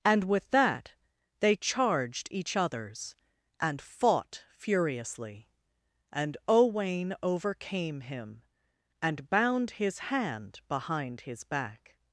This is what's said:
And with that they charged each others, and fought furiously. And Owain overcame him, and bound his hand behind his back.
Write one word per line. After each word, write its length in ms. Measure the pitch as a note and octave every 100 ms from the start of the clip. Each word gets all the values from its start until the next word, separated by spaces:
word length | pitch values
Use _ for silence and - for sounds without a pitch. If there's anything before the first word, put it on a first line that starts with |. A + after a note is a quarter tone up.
And 200 | G#3+ G#3+
with 240 | F#3 G3 -
that 420 | C4+ B3 B2 - _ _ _ _ _
they 160 | G#3
charged 720 | G#3 - A#3+ B3 D#3 A#2+ B2 -
each 240 | G3 F3
others, 600 | G3+ F3 A#2+ G#2+ A2 - - _ _ _ _
and 200 | D#3+ C#3+
fought 640 | - - A#3+ D#3 - - -
furiously. 960 | _ - F#3+ E3 B2 A#2 - A2 G#2 - _ _ _ _ _ _
And 240 | C#3+ D3+ C#3 -
Owain 680 | A3+ B3 G#3+ F#3+ F3+ F3+ F#3+
overcame 800 | F#3 F3+ G3+ - - F#3+ D#3+ C#3+
him, 420 | B2 C3 G#2+ G#2+ _ _ _ _ _ _
and 280 | D#3+ C#3+ C#3
bound 420 | G3 A#3+ B3+ A#3+
his 280 | - G3+ -
hand 600 | - C4+ G3+ A2 G#2 - _
behind 520 | C#3 - D#3+ C3 B2
his 220 | - A#2
back. 540 | - C#3+ A#2+ G#2+ - _ _